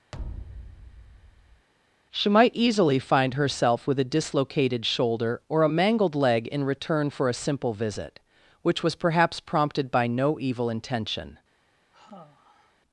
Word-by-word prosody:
She - - 0
might 220 +3 +6
easily 205 - +3
find 130 -2 +2
herself 130 -4 0
with 140 -1 0
a - - +3
dislocated 135 -4 -1
shoulder 115 0 -1
or 160 +1 +3
a 155 - +4
mangled 185 0 +2
leg 120 -4 +2
in 145 -1 -4
return 145 +2 -2
for 135 -1 -2
a 120 - 0
simple 125 -3 -3
visit 105 -1 -7 0.4
which 170 +1 0
was 165 -2 0
perhaps 170 -1 +2
prompted 150 -4 -2
by 125 -2 +2
no 135 +6 0
evil 125 -3 -3
intention. 115 -1 -6
140 Hz, 125 wpm, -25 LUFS, 120-160 Hz, 0.4 s, might